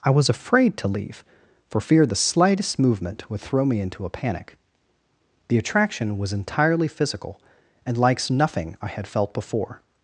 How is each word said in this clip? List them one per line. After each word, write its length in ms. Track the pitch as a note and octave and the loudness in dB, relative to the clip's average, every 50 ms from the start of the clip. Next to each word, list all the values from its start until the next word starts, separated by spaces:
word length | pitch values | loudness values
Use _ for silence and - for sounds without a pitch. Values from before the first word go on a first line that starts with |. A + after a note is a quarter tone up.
| - | 4
I 60 | C3+ | 4
was 200 | C3+ D3 C#3 - | 4 4 4 2
afraid 480 | A#2+ - - - - B3+ C4 A3 - | 0 -2 0 2 4 4 4 4 2
to 100 | - - | -2 -4
leave, 360 | G2 G2 G#2 G2 - A2 - _ _ _ _ _ _ _ _ _ _ | -2 -2 -4 -6 -8 -12 -16 _ _ _ _ _ _ _ _ _ _
for 100 | - G#2+ | -4 -4
fear 260 | - - D#3+ D#3+ D#3 | 2 4 6 6 6
the 100 | A#2+ - | 4 2
slightest 640 | - - - - E3+ F3 G3 G3+ F#3+ G3+ - - - | -2 -2 0 2 2 4 4 4 0 -2 -4 -2 2
movement 500 | C3+ B2+ A2+ G2 F#2 F2 E2 - - - | 2 2 2 0 -4 -6 -8 -8 -10 -8
would 120 | A2 G2 | -8 -8
throw 240 | - - - C3 C3+ | -6 -2 0 0 2
me 140 | C#3 A#2+ G#2 | 2 0 0
into 260 | G2 F#2 - - G2 | -2 -4 -6 -6 -8
a 40 | F#2 | -8
panic. 480 | - - - A#2+ F2+ E2 - - - _ _ _ _ _ _ _ _ _ _ _ _ _ _ _ _ _ _ | -8 -6 -4 -4 -4 -6 -8 -14 -20 _ _ _ _ _ _ _ _ _ _ _ _ _ _ _ _ _ _
The 100 | - A#2+ | 0 0
attraction 600 | A2+ G#2+ - - G#3 G#3 G#3 - - A#2 G#2 G#2 | 0 0 2 0 0 0 0 -2 -4 -4 -4 -2
was 160 | G2 G2+ G2 G#2 | -4 -4 -4 -4
entirely 540 | G2 F#2 - - - D3+ D#3+ E3 E3 E3 | -4 -6 -4 0 2 2 2 2 0 -2
physical 520 | D3 - - D3 C3 - - - E2+ - _ _ _ _ _ _ _ _ _ _ | -4 -2 -4 -4 -4 -4 -8 -10 -12 -14 _ _ _ _ _ _ _ _ _ _
and 120 | - A#2+ | -4 0
likes 320 | A#2+ B2 B2+ B2+ - - - | 4 4 4 4 2 -2 -2
nothing 460 | C3 B2+ D3+ D#3+ - - D#2+ D#2+ - _ | 0 0 0 0 0 -6 -6 -6 -8 _
I 60 | - | -10
had 200 | G2 - A2 G2 | -8 -8 -8 -10
felt 280 | - - A2 G#2 - - | -4 -2 -2 -2 0 -4
before. 480 | - - - - A2 F#2+ - G#2 - _ _ _ _ | -8 -6 -4 -4 -4 -4 -4 -10 -18 _ _ _ _